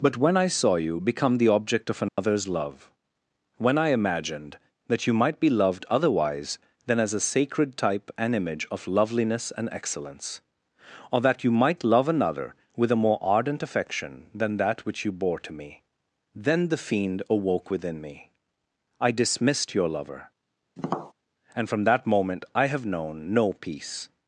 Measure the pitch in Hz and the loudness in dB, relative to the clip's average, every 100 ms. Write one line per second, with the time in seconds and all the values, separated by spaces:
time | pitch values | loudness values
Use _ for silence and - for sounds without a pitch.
0 | 139 120 147 185 185 - 117 87 80 85 | 2 2 2 4 2 2 2 2 0 -2
1 | 98 117 135 123 117 104 107 113 - 110 | -2 0 0 4 4 4 2 -2 -2 -4
2 | 101 - 101 104 98 85 73 67 - _ | -2 -2 0 0 -2 -4 -4 -10 -20 _
3 | _ _ _ _ _ _ 113 147 160 127 | _ _ _ _ _ _ 0 2 2 2
4 | 101 82 78 76 73 - _ _ - 117 | 0 -2 -6 -10 -12 -20 _ _ -4 -2
5 | - 110 131 156 160 113 95 92 - 120 | 0 2 0 2 2 4 2 0 -2 0
6 | 165 92 76 71 76 - _ _ - 117 | 2 2 0 -4 -8 -12 _ _ -2 0
7 | 107 104 - 131 143 - 143 - 107 101 | 0 -2 -2 -2 -2 -2 -2 0 -2 -2
8 | - - 117 117 87 78 - 101 - 98 | -8 -6 -2 -2 -2 -6 -8 -8 -2 0
9 | 110 117 110 113 - - 113 90 - - | 2 0 -2 -2 -6 -8 -8 -8 -10 -10
10 | 71 69 - - _ _ _ _ - - | -12 -14 -16 -16 _ _ _ _ -20 -20
11 | - 127 131 127 127 113 135 175 113 117 | 4 6 6 4 4 6 4 4 6 6
12 | 139 165 90 71 64 - _ - 117 117 | 6 2 2 0 -8 -12 _ 0 2 4
13 | 110 107 95 107 127 147 160 110 90 - | 4 2 4 2 2 -4 -4 -4 -4 -8
14 | 76 65 78 104 107 104 101 113 - - | -10 -16 -16 -4 -2 0 0 0 -6 -4
15 | 104 92 92 82 - 78 73 - _ _ | -6 -2 -2 -2 -8 -14 -14 -18 _ _
16 | _ _ _ 107 104 165 175 156 - 107 | _ _ _ -4 0 0 0 -2 -2 -2
17 | 98 95 - 107 95 90 - 95 87 80 | 0 -4 -2 0 0 -2 -2 -6 -4 -10
18 | 76 71 - _ _ _ _ _ _ _ | -14 -16 -20 _ _ _ _ _ _ _
19 | 123 117 117 - 120 143 - 104 85 78 | -2 0 -2 2 0 0 -2 0 0 -2
20 | 71 67 - _ _ _ _ - - - | -8 -14 -16 _ _ _ _ -12 -6 -6
21 | - _ _ _ _ - 110 107 104 120 | -8 _ _ _ _ -8 -4 0 2 0
22 | 113 104 95 92 - 120 135 143 110 87 | 2 0 0 -6 -4 -2 0 -2 -4 -6
23 | 78 78 80 113 104 87 - 71 - - | -6 -10 -2 2 2 -2 -10 -10 -12 -14
24 | - _ | -16 _